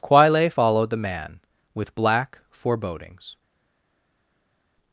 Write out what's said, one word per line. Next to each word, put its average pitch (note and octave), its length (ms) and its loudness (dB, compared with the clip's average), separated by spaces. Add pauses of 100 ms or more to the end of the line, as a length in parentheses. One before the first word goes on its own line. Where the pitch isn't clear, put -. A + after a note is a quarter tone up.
Quile D#3 480 4
followed A2 420 0
the A2+ 60 -4
man F2 440 -10 (340)
with G#2+ 220 -8
black A2 420 -2 (120)
forebodings. F#2 840 -8 (1600)